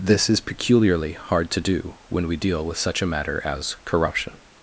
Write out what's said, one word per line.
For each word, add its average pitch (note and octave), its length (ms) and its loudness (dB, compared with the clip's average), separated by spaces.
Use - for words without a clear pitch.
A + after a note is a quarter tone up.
This G2+ 280 4
is G#2+ 100 2
peculiarly F2+ 720 2
hard E2+ 380 -2
to - 100 -2
do E2+ 380 -2
when F2 200 -2
we E2+ 80 -2
deal D#2+ 280 -2
with E2 120 -6
such - 260 -2
a F#2+ 40 0
matter D2 380 -4
as C#2+ 380 -4
corruption. - 520 -2